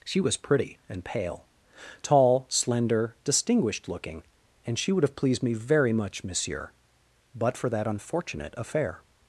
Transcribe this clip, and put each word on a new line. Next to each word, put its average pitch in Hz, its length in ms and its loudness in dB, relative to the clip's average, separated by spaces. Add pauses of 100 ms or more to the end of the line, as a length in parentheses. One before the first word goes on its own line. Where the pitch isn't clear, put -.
She - 140 0
was 180 180 2
pretty - 400 0 (120)
and 92 160 -8
pale, 90 400 -6 (560)
tall, 131 480 6
slender, 117 720 0
distinguished 143 640 0
looking, 82 360 -8 (420)
and 117 120 -2
she - 140 -2
would 190 120 4
have 135 120 0
pleased 127 280 0
me 120 100 0
very 123 400 2
much, 107 300 -2
monsieur, 80 480 -6 (640)
but 113 240 0
for 127 140 -2
that 110 180 -2
unfortunate 104 720 -6
affair. 120 440 -4 (260)